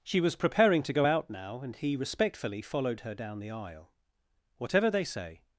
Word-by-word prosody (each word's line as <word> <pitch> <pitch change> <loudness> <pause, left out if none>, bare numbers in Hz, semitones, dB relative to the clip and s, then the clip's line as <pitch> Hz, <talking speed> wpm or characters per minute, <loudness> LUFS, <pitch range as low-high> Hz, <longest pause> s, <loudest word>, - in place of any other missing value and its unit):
She 190 -4 +1
was 170 -1 +2
preparing 175 -2 +5
to 140 - -4
go 145 0 +5
out 155 -4 +2
now, 105 +5 -10
and 120 -4 -9
he 145 -1 -2
respectfully 135 - -2
followed 125 -5 -3
her 110 -3 -8
down 105 -1 -9
the 105 +2 -10
aisle. 85 -8 -12 0.7
"Whatever 200 +5 +3
they 200 -3 +1
say 85 - -9
130 Hz, 195 wpm, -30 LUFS, 105-170 Hz, 0.7 s, preparing